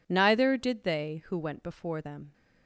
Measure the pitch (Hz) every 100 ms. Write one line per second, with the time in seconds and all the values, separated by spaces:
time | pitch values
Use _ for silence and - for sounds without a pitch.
0 | _ 180 196 220 262 262 254 226 185 156
1 | 151 156 - 175 156 143 170 - 170 156
2 | 147 147 147 _ _ _